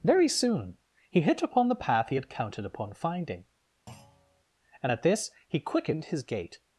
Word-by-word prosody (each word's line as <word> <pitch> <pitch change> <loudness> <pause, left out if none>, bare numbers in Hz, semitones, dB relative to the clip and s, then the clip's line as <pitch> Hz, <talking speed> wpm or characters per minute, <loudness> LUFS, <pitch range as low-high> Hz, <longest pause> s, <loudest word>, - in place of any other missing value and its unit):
Very 360 -3 +7
Soon 210 - +1 0.3
he 180 - +6
hit 320 - +3
upon 250 -6 +4
the 250 - +3
path 115 - +1
he 135 - -2
had 135 0 -2
counted 110 -4 -6
upon 100 +1 -8
finding, 165 - -5 1.4
and 135 - +2
at 115 - -1
this 210 +6 +3 0.2
he - - -2
quickened 155 - -1
his 160 -6 -4
gait. - - -7
160 Hz, 170 wpm, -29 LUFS, -, 1.4 s, Very